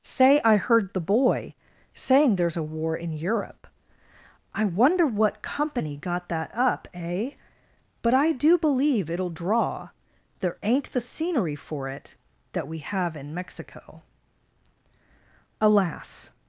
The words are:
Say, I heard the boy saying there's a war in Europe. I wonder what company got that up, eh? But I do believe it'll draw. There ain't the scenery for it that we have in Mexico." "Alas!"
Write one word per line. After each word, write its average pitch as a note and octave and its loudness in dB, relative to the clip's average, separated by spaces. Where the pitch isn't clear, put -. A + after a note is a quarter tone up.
Say, C4+ 4
I A3 6
heard G#3+ 2
the F3+ -2
boy E3 0
saying C4 4
there's E3+ 0
a E3 -2
war D#3 -2
in E3 -6
Europe. E3 -6
I G#3+ 0
wonder C4 2
what G#3+ 0
company E3+ -4
got F3 -4
that D#3+ -4
up, A#3 0
eh? F3 -4
But A#3 2
I D4 4
do D4+ 4
believe C4+ 2
it'll F3 -2
draw. E3+ -2
There F3 -2
ain't B3 0
the B3+ -2
scenery C#4 -2
for C#3+ -6
it C3+ -12
that D3+ -4
we D#3+ -8
have F3 -4
in D3 -8
Mexico." - -12
"Alas!" G3+ 0